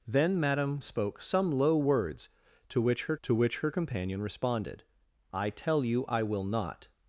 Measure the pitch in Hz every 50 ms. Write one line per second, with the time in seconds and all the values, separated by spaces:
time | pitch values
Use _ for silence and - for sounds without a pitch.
0 | _ 113 113 135 156 180 196 180 151 143 139 143 143 139 143 143 - - - 117
1 | 104 101 - - - - - 190 196 180 143 131 135 156 160 156 143 139 143 123
2 | 95 80 73 - - - _ _ _ _ _ _ _ _ - 123 113 123 120 -
3 | - - 156 - - - 120 110 120 117 - - - 156 - - - - 131 95
4 | 92 92 95 98 104 104 - - - 127 120 113 98 - - - _ _ _ _
5 | _ _ _ _ _ _ - 95 104 107 - - - 160 160 151 131 117 117 123
6 | 120 - 120 113 110 104 104 98 95 98 107 113 95 82 - _ - _ _ _
7 | _